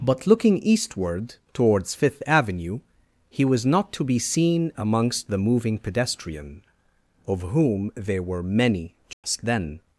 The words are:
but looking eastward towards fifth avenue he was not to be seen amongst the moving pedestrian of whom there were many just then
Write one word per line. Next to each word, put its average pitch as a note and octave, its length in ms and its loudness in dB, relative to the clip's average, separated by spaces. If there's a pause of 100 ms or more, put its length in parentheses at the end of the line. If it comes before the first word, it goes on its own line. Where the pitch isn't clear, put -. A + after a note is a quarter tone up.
but B2+ 240 -2
looking G#3+ 340 6
eastward G2 760 -2 (180)
towards G#2+ 400 2
fifth - 320 0
avenue G#2 540 0 (500)
he C#3 160 0
was B2+ 200 2
not E3+ 280 2
to - 100 -6
be B2+ 140 0
seen E3 580 0
amongst A2+ 540 0
the G2+ 100 -2
moving A2+ 400 0
pedestrian D#2+ 840 -6 (680)
of F#2+ 140 -2
whom G#2 540 0
there G2 260 -4
were F2+ 200 -4
many G2 540 0 (140)
just - 340 -8
then F#2 380 -4 (160)